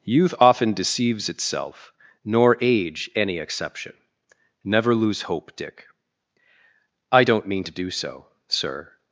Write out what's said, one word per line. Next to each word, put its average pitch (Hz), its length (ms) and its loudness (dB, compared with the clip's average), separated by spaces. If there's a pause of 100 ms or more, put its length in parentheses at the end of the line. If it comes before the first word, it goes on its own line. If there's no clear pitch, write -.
"Youth 160 360 2
often 123 340 6
deceives 104 560 -2
itself, - 640 -8 (300)
nor 117 380 4
age 101 540 -2
any 98 220 -2
exception. - 560 -10 (680)
Never 113 320 2
lose 110 280 0
hope, - 340 -8
Dick." - 320 -14 (1200)
"I 127 120 6
don't 113 260 2
mean 95 160 -4
to 85 80 -12
do 92 180 -8
so, - 380 -10 (200)
sir." 71 440 -8 (200)